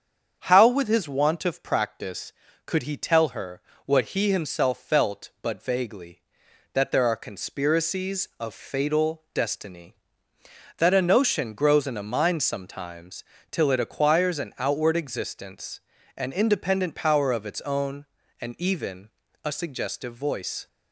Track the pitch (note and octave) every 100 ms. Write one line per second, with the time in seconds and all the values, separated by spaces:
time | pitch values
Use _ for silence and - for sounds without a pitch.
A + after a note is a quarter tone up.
0 | _ _ _ _ - F#3 A#3 B3+ A3 A3
1 | D3+ C3+ D3 E3 F#3 - - B2 G#2+ _
2 | F#2+ F#2 - _ _ _ - D#3+ B2+ D3
3 | - E3 D#3 A#2 F#2 F2+ _ _ - C#3
4 | A#2+ F#3+ G#3 F#3+ D3+ - C3 B2 _ D3+
5 | A2 G2+ - _ A#2+ G2+ - B2+ A#2+ G#2
6 | F2 F2+ _ _ _ _ _ C3+ C3+ C#3
7 | B2 A2+ - G2+ - - C#3+ E3 D#3+ F#3
8 | F#3 F#3+ - _ A2+ - - C3+ C#3+ D3+
9 | D#3 D#3+ _ - A2+ - G2+ F2+ F2 _
10 | _ _ _ _ - - - _ E3+ F#3+
11 | F3 A3 C#4 - A#2+ G#2+ D3 D3 C3+ A2+
12 | G2+ B2 E3 E3+ - - F#2 - F2 E2+
13 | F2 - _ - _ - D3 B2+ A#2 -
14 | D3 E3 F#3 D3+ A2+ - C3 C#3+ D#3 E3
15 | C#3+ A#2+ G#2 - G2 F#2+ - - _ _
16 | _ - B2+ D#3 A3 G3+ F#3 F#3+ F3+ -
17 | D#3 D3+ C#3 A#2+ G2+ - D3 C#3 C#3 C#3
18 | D3 _ _ _ A#2+ A#2+ F3+ F3 G#2+ F#2
19 | G#2+ _ _ _ D3+ - E3+ B2+ G#2 -
20 | B2 A#2 C#3+ A2+ F#2 - - _ _